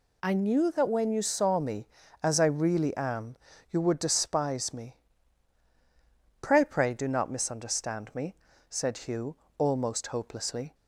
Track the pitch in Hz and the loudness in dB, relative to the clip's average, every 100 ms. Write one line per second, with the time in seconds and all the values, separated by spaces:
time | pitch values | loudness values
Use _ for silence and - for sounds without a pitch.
0 | _ _ 185 190 202 254 339 320 262 226 | _ _ 0 2 4 4 2 2 2 2
1 | 226 220 208 - 196 185 139 104 - - | 2 0 -2 0 2 2 0 -4 -8 -20
2 | - - 160 156 160 147 165 175 151 - | -20 -2 0 4 4 4 2 2 0 -2
3 | 135 117 110 123 - - _ 170 170 156 | -4 -4 -8 -14 -20 -20 _ 0 2 2
4 | 160 - - 156 143 131 - 123 117 - | 0 0 0 0 0 -2 -6 -8 -14 -18
5 | _ _ _ _ _ _ _ _ _ _ | _ _ _ _ _ _ _ _ _ _
6 | _ _ _ _ - 285 285 - 123 120 | _ _ _ _ 4 4 4 2 2 0
7 | 135 131 - 127 - 117 117 - 120 110 | -2 0 -2 -4 -6 -6 -4 -4 -4 -8
8 | 107 127 156 - _ _ _ - 131 117 | -8 -8 -8 -10 _ _ _ -4 -4 -4
9 | - 117 123 156 _ - 147 135 120 110 | -6 -4 -6 -10 _ 0 0 2 -2 -4
10 | - 120 110 110 - 120 143 _ | -4 -6 -6 -8 -6 -6 -10 _